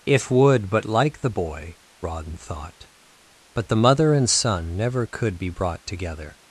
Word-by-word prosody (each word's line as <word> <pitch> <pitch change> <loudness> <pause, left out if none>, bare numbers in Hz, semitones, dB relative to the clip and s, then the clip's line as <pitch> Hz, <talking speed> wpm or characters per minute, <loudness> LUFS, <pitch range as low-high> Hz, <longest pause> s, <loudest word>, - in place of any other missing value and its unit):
If 140 -2 +2
would 130 -5 +5
but 110 +1 0
like 115 +7 0
the 135 - -1
boy! 85 -4 -8 0.2
Rawdon 80 -2 -9
thought. - - -14 0.7
But - - -5
the - - 0
mother 135 +7 +5
and 135 -5 +2
son 90 -7 +1
never 120 +4 -2
could 110 -3 -5
be 90 +1 -6
brought 90 -1 -6
together. 80 -6 -10
100 Hz, 165 wpm, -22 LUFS, 85-125 Hz, 0.7 s, would